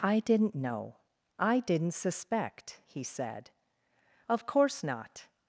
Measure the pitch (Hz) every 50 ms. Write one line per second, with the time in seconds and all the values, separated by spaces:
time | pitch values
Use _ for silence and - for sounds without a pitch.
0 | - 196 214 220 - - 226 214 214 208 - 139 131 127 117 107 104 110 - _
1 | _ _ _ _ _ _ _ - 180 214 240 254 240 - 175 156 160 175 - -
2 | - 185 - - - _ 226 226 160 101 _ - - - - - _ _ - 143
3 | 127 - - - 131 113 110 107 117 - _ _ _ _ _ _ _ _ _ _
4 | _ _ _ _ _ - 233 226 - - - 285 285 277 - - - 147 127 113
5 | 113 - _ - - _ _ _ _